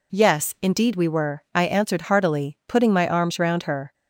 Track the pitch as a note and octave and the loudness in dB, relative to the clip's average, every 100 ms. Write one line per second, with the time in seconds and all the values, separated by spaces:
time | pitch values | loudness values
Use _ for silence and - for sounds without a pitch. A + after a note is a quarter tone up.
0 | _ F#3+ G#3+ D3+ - - F#3+ F#3 A#3 F3+ | _ 2 2 2 -4 -2 -2 2 0 0
1 | E3 D#3 D3+ C#3+ _ F3+ F3 G3 G#3+ F3 | -2 0 -2 -6 _ -2 0 0 0 -4
2 | - G3+ F#3 D3 C#3+ - - A#3+ A#3 F#3 | 0 2 2 -2 -4 -10 -2 2 2 2
3 | F3 E3+ F3 - E3+ E3+ - C#3 C#3 _ | 2 0 -2 -2 -2 -2 -4 -6 -8 _